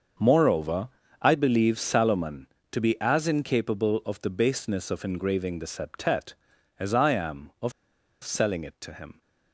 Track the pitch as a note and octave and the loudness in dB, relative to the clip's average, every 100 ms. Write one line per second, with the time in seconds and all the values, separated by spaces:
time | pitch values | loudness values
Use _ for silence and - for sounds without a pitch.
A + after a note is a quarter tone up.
0 | _ _ A2 D#3 D3 E2 D2+ E2+ A#2 _ | _ _ 4 6 6 2 0 -4 -6 _
1 | _ _ C3 D3+ C#3 A#2 A2+ A2 - A#2+ | _ _ 2 4 4 4 4 2 0 2
2 | A2+ G2 D#2+ C#2+ C2 _ _ B2 A2+ - | 4 2 -2 -8 -16 _ _ -2 0 0
3 | A2 D3+ D#3 D3+ C#3 A#2+ A2 G#2 A2 A2 | 0 0 0 -2 0 -2 0 -2 0 0
4 | - G#2 G#2 F#2 A#2 C3+ - F#2+ - F2+ | -4 -6 -6 0 0 0 -4 -6 -4 -6
5 | G2 F2+ F#2+ G2 F2+ E2+ D#2+ - D#2 - | -4 -4 -2 -2 -2 -6 -8 -8 -10 -4
6 | - C#3+ - - _ _ _ _ G2 A#2 | -2 -2 -6 -20 _ _ _ _ 0 2
7 | D3 A#2 E2 C#2+ D2 _ A#2+ - _ _ | 2 2 -4 -8 -14 _ -8 -8 _ _
8 | _ _ - - G#2+ F2+ D2 _ - D#2+ | _ _ -12 -2 0 0 -6 _ -16 -14
9 | D2 - _ _ _ | -16 -16 _ _ _